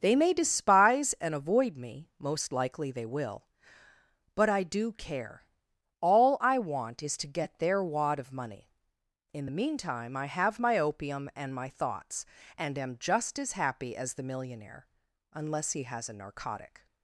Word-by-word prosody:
They 210 +6 +6
may 330 +6 +6
despise 255 - +7
and 165 -2 -4
avoid 180 - +2
me, 125 +6 -13
most 150 +1 -3
likely 130 +2 -3
they 120 -3 -7
will. 140 +4 -6 0.9
But 215 +2 +5
I 200 -2 +3
do 205 +6 -2
care. 140 - -9 0.6
All 230 +10 +7
I 255 +2 +5
want 140 - -4
is 145 -1 -1
to 160 - -4
get 155 +2 -5
their 190 +4 +2
wad 150 -3 0
of 135 0 -12
money. 120 -6 -11 0.6
In 145 -2 -8
the 135 - -7
meantime 145 - -4
I 135 +1 -3
have 205 +8 +1
my 240 -2 +4
opium 145 -2 -2
and 135 -1 -7
my 130 0 -6
thoughts 130 - -5 0.3
and 140 0 -4
am 130 -3 -6
just 225 - 0
as 275 -3 -3
happy 130 -3 -2
as 130 -1 -5
the 140 - -9
millionaire, 130 -5 -10 0.5
unless 155 0 -2
he 140 -4 -6
has 115 -2 -7
a - - -12
narcotic." 100 -1 -11
150 Hz, 165 wpm, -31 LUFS, 130-200 Hz, 0.9 s, despise